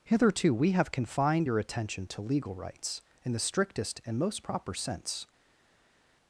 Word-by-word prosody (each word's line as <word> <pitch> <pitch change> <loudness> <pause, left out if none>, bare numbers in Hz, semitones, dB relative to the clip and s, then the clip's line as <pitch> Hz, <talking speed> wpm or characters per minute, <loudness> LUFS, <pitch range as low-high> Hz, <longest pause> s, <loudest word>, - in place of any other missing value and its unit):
Hitherto 220 -6 +5
we 165 +6 +4
have 170 -6 +3
confined 140 +6 +2
your 115 -4 +2
attention 105 -3 -4
to 100 - -8
legal 110 -3 -1
rights 95 +1 -6 0.2
in 125 - -2
the 115 - -2
strictest 185 - 0
and 115 -1 -4
most 190 - -1
proper - - -5
sense. - - -3
135 Hz, 155 wpm, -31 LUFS, 110-175 Hz, 0.2 s, Hitherto